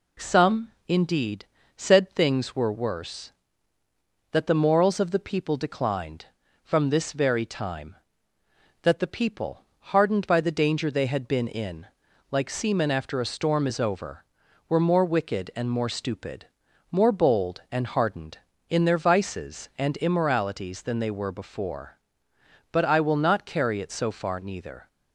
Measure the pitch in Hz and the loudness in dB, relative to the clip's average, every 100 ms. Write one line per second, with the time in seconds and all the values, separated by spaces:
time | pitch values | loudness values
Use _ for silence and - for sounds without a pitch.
0 | _ - - 190 180 220 226 _ - 180 | _ -16 2 4 4 2 -6 _ 0 0
1 | 170 165 110 104 - _ _ _ - 196 | 2 0 -2 -6 -12 _ _ _ 6 6
2 | 190 - 151 135 120 135 113 107 117 85 | 6 0 2 2 -2 -2 -2 -2 -4 -4
3 | 90 - - _ _ _ _ _ _ _ | -10 -14 -18 _ _ _ _ _ _ _
4 | _ _ _ 156 156 160 156 160 190 190 | _ _ _ -4 0 2 4 4 4 2
5 | 185 185 - 190 - 143 151 - 120 95 | -2 -2 -2 -6 -2 -4 -4 -2 -2 -2
6 | 80 78 - _ _ _ _ 160 143 151 | -6 -12 -20 _ _ _ _ 2 2 0
7 | - 147 139 117 113 - 101 80 76 - | -2 -2 0 0 -4 -6 -8 -8 -12 -20
8 | _ _ _ _ _ _ _ _ 175 165 | _ _ _ _ _ _ _ _ 0 0
9 | 175 - 233 - 82 - _ _ - 196 | -2 -2 -4 -2 -8 -8 _ _ 0 2
10 | 202 208 - 170 160 160 151 156 156 139 | 4 0 2 2 2 0 0 2 0 0
11 | 131 139 123 131 120 110 104 82 - _ | 0 -2 -2 -2 -2 -4 -8 -8 -16 _
12 | _ _ _ 139 139 - 220 196 147 135 | _ _ _ -4 -4 -4 0 2 2 0
13 | - 131 120 - 156 151 139 120 113 95 | -2 -4 -4 -2 0 0 0 0 -2 -2
14 | 76 71 _ _ _ _ _ 165 170 175 | -10 -14 _ _ _ _ _ 2 4 4
15 | 180 160 - 104 92 - 123 120 120 - | 4 0 0 -6 -4 -6 -2 -2 -2 -4
16 | 127 110 85 65 - _ _ _ _ 175 | -6 -6 -8 -12 -16 _ _ _ _ 2
17 | 226 185 160 110 90 87 _ 123 123 - | 2 4 4 4 0 -6 _ -4 -2 0
18 | 113 87 78 - _ _ _ 170 170 170 | 0 -2 -14 -18 _ _ _ 0 2 2
19 | 170 185 196 95 73 78 - - 143 143 | 4 4 2 -8 -10 -14 -16 -4 -4 -2
20 | 170 175 156 123 101 101 92 92 - 117 | -2 0 0 0 -2 -6 -10 -8 -6 -2
21 | 110 101 98 92 98 - 95 71 71 _ | -2 -2 -6 -6 -12 -8 -6 -8 -12 _
22 | _ _ _ _ _ _ _ 165 160 156 | _ _ _ _ _ _ _ -2 2 2
23 | 156 151 156 202 - 170 123 104 92 - | 2 2 2 0 -2 -2 0 -2 -6 -4
24 | 113 - 98 92 98 92 82 64 - _ | -6 -4 -6 -6 -8 -10 -12 -16 -20 _
25 | _ | _